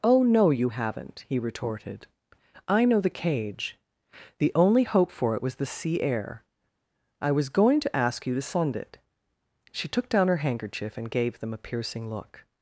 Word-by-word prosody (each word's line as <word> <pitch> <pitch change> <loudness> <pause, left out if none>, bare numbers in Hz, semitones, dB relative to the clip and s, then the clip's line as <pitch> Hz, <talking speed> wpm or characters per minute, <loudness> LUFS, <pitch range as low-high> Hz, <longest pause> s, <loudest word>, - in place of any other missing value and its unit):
"Oh 255 +3 +7
no, 225 -6 +6
you 125 -4 +2
haven't," 110 -2 -7
he 135 -2 -1
retorted. 115 -2 -6 0.6
"I 215 +5 +5
know 235 -3 +5
the 185 -2 +1
cage. 120 - -4 0.6
The 150 - +2
only 205 +10 +6
hope 190 -6 +3
for 115 -3 -1
it - - -4
was 130 0 -4
the 140 - -3
sea 165 +5 -3
air; 115 -7 -3 0.8
I 145 0 +1
was 145 -1 +1
going 235 - +5
to 280 - -3
ask 120 0 0
you 125 - -1
to 135 - -2
send 165 -6 -1
it" - - -10 0.7
She - - -4
took 245 +1 -2
down 195 -6 +4
her 180 -2 +3
handkerchief 110 -6 -5
and 115 -1 -8
gave 120 -1 -2
them 110 0 -6
a 110 - -8
piercing 115 0 -6
look. 110 -2 -11
140 Hz, 185 wpm, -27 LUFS, 115-190 Hz, 0.8 s, Oh